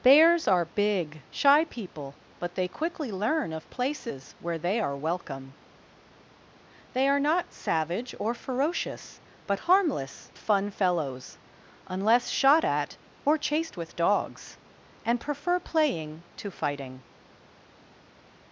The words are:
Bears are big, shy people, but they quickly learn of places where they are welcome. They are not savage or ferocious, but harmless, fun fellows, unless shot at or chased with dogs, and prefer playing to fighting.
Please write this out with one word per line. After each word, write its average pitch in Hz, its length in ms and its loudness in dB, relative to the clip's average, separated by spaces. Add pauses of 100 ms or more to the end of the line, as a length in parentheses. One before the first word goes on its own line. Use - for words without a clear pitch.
Bears 320 440 6
are 180 180 2
big, 175 640 -2
shy 285 340 4
people, 156 580 -8 (180)
but 175 160 -4
they 185 120 0
quickly 302 440 -4
learn 208 420 -2
of 160 160 -8
places 202 680 -6
where 170 180 -4
they 180 220 0
are 143 180 -2
welcome. 139 560 -4 (1400)
They 262 140 2
are 285 120 2
not 302 340 0
savage 170 640 -2
or 214 160 -2
ferocious, 247 880 -4 (260)
but - 220 -2
harmless, 302 680 0
fun 202 340 0
fellows, 160 680 0 (500)
unless 208 440 2
shot 277 340 4
at 147 320 -2 (300)
or 302 100 4
chased 320 400 -2
with 165 180 -6
dogs, 170 600 0 (480)
and 233 160 0
prefer 349 380 -2
playing 170 640 0 (140)
to 202 120 -6
fighting. 139 540 -4 (1500)